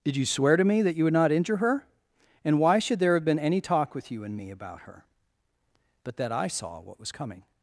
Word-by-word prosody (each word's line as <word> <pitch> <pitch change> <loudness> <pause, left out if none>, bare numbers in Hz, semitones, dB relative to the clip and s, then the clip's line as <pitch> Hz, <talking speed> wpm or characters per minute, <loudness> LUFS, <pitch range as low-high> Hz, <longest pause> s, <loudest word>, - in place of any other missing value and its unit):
"Did 145 -2 -3
you 135 -1 -1
swear 140 +5 +3
to 190 - +4
me 210 +3 +3
that 180 -5 0
you 160 - 0
would 160 0 +2
not 165 -1 +4
injure 175 +7 0
her? 245 +7 -1 0.6
And 150 -1 +2
why 165 +6 +5
should 225 +1 -2
there 180 -1 +3
have 170 -2 0
been 155 -1 +1
any 160 +5 0
talk 155 -6 -1
with 135 -2 -12
you 115 -3 -9
and 105 0 -10
me 100 -2 -12
about 100 +1 -15
her, - - -22 1.0
but - - -12
that - - -5
I - - -3
saw - - -7
what - - -21
was - - -9
coming? - - -12
160 Hz, 250 wpm, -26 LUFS, 140-185 Hz, 1.0 s, why